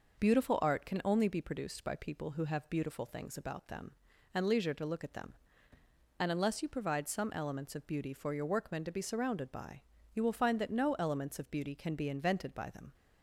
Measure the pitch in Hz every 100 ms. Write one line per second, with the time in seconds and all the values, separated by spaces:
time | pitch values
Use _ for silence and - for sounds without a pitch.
0 | _ - 208 247 262 233 151 143 - 190
1 | 196 214 208 170 - 139 143 - - 139
2 | - 147 156 147 156 156 - 165 156 -
3 | 120 - - - 135 - - - - -
4 | _ - _ 185 185 233 170 139 151 165
5 | 151 - - - _ _ _ - - _
6 | _ _ 175 175 202 - 302 262 190 147
7 | 147 - 214 170 147 135 143 151 - 147
8 | 135 135 151 147 147 208 - 160 160 180
9 | 190 226 254 196 131 - - - _ -
10 | - - 226 220 240 226 214 220 285 277
11 | 165 143 139 - 151 147 139 143 170 156
12 | 143 139 170 190 135 - 65 - 139 -
13 | _ _